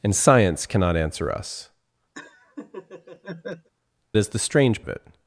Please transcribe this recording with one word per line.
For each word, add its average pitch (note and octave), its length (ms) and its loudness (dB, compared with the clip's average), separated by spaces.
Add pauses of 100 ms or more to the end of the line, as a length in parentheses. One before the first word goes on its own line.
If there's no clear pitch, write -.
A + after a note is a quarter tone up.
And G2+ 120 0
science G#2+ 500 4
cannot F2 320 0
answer D#2 340 -2
us. - 380 -10 (2500)
Is G#2 120 2
the A2+ 100 -6
strange C3 440 2
of - 80 -14
it. - 200 -10 (180)